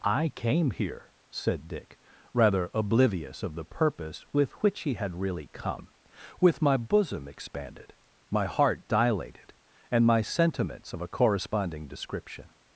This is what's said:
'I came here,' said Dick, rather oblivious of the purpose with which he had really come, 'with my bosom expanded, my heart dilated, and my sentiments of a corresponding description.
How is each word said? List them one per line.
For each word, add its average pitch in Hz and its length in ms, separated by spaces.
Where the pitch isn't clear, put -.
'I 131 320
came 135 360
here,' 76 420
said 82 380
Dick, - 320
rather 98 400
oblivious 107 720
of 82 120
the 80 100
purpose 82 680
with 143 180
which 202 180
he 135 140
had 95 200
really 90 320
come, - 420
'with 175 220
my 143 160
bosom 117 500
expanded, - 680
my 101 160
heart 92 420
dilated, 110 680
and 117 140
my 117 160
sentiments 107 720
of 87 80
a 87 60
corresponding 95 800
description. - 640